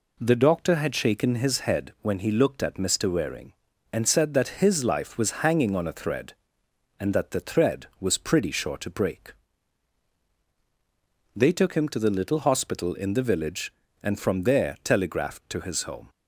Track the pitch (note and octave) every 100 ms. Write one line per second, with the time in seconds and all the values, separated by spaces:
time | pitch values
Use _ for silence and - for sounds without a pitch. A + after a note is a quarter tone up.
0 | _ _ A2+ A#2+ C#3 D#3+ - E3 D3 -
1 | A#2+ G#2 B2+ A#2+ C3+ C3 - D#2+ C2+ _
2 | G#2+ G2 G#2+ G#2+ C3+ - D#2 - F#2+ -
3 | G2 F2 C#2+ B1 A#1+ _ _ _ _ A2+
4 | A2+ E3 D3+ C#3 A#2+ - G3 F3 A#2+ D2+
5 | - - G#2+ - D#3 E3 A2+ F#2+ E2 -
6 | - C2 - _ _ _ _ _ _ _
7 | G2+ G2 - F2+ - - C#3+ C2+ - _
8 | F#2 - - D#3+ F2+ - - C#2 F#2 F2
9 | F#2 - - _ _ _ _ _ _ _
10 | _ _ _ _ _ _ _ _ _ _
11 | _ _ _ G2+ C3+ F3 F#3 E3 D3+ A#2
12 | A2 F#2+ F#2 D3+ C#3+ C3 - F#2 F2 D#2+
13 | G2 G#2+ B2+ F2 D#2 F2+ - _ _ _
14 | G#2 G2+ - F#2+ F#2 C3+ D#2 C2+ - A2
15 | F2+ E2 C#2+ - _ F#2 F2+ D#2+ - A#1+
16 | A1+ _